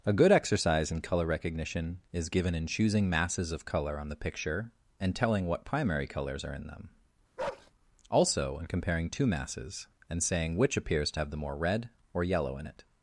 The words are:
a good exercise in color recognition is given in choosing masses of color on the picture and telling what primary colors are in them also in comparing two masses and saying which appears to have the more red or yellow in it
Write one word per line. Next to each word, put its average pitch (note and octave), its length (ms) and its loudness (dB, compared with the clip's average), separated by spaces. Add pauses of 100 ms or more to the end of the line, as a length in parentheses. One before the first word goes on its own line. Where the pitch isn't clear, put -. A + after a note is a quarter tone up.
a G#2 100 4
good D3+ 180 8
exercise E2+ 600 4
in E2 100 -2
color F2 260 0
recognition E2 720 -2 (120)
is E2 180 -2
given F2+ 260 2
in D#2+ 100 0
choosing G#2 420 2
masses E2+ 440 2
of D#2+ 140 -6
color D2 340 -2
on D2 100 -8
the D2+ 60 -6
picture E2 560 -4 (280)
and F#2 160 0
telling G#2+ 300 2
what E2+ 180 -2
primary E2 440 0
colors C#2 360 -6
are C#2+ 120 -6
in C#2 100 -10
them - 240 -14 (1200)
also D2+ 480 0
in E2+ 80 -8
comparing E2+ 440 -2
two - 160 0
masses D2 640 -4 (200)
and E2 160 -4
saying E2 320 0
which A#2 220 2
appears D2+ 340 -2
to - 80 -6
have D2 140 -2
the D2+ 120 -6
more C#2+ 140 -6
red G2+ 320 -2 (240)
or F2 100 0
yellow D2+ 360 -2
in D2 80 -12
it - 180 -18 (180)